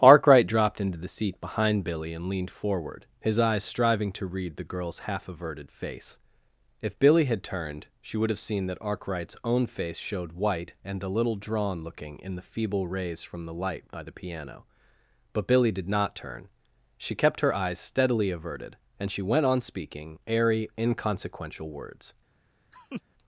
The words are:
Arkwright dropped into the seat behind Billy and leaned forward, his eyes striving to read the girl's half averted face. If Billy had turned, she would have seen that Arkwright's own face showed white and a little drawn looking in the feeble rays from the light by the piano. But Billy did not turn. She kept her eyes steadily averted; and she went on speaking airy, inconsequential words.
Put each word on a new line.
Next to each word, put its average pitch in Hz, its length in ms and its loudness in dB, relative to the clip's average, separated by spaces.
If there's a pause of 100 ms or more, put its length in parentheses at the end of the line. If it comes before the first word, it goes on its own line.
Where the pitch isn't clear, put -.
Arkwright 131 460 10
dropped 107 340 0
into 95 160 0
the 82 100 -8
seat 101 320 -4
behind 107 440 0
Billy 82 280 -4
and 82 160 -6
leaned 92 220 -2
forward, 90 560 -4 (140)
his 107 180 2
eyes 110 260 2
striving 110 500 0
to - 120 -6
read 90 320 -6
the 92 60 -8
girl's 87 360 -6
half - 300 -8
averted 80 400 -10
face. - 480 -10 (640)
If 107 160 -6
Billy 156 280 6
had 117 180 -2
turned, 76 420 -6 (160)
she - 160 -8
would 107 140 2
have 104 80 -2
seen 101 260 -2
that 90 160 -4
Arkwright's 95 600 -6
own 120 240 0
face 85 320 -6
showed 90 320 -6
white 90 420 -2 (100)
and 98 200 -6
a 95 60 -4
little 113 260 0
drawn 101 480 -2
looking 78 400 -10
in 95 120 -6
the 87 60 -8
feeble 98 460 -2
rays 90 340 -4
from 85 240 -8
the 82 80 -8
light 85 380 -4
by 82 100 -10
the 80 100 -12
piano. 78 520 -10 (680)
But 104 120 -2
Billy 127 260 4
did 90 160 -4
not 101 280 0
turn. 58 320 -14 (500)
She - 160 -8
kept - 280 2
her 135 120 2
eyes 90 260 -2
steadily 120 520 2
averted; 78 460 -8 (220)
and 98 120 -2
she - 100 -6
went 120 240 2
on 131 160 4
speaking 78 640 -10
airy, 113 420 2 (120)
inconsequential 104 920 -4
words. 69 460 -14 (1120)